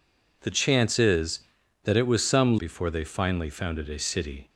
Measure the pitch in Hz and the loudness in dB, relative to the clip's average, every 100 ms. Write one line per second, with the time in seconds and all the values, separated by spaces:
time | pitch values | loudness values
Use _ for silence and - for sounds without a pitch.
0 | _ _ _ _ 110 95 - 131 113 - | _ _ _ _ -6 -2 2 2 2 4
1 | 113 85 82 - _ _ _ _ - 107 | 4 4 0 -8 _ _ _ _ 0 0
2 | 123 113 - 135 127 110 85 - 87 80 | 2 0 2 2 4 2 -2 -6 -4 -4
3 | 78 - 92 90 78 - 92 80 73 73 | -6 -2 -2 0 -4 -6 -6 -6 -8 -8
4 | - 95 76 69 - | -6 -4 -6 -12 -16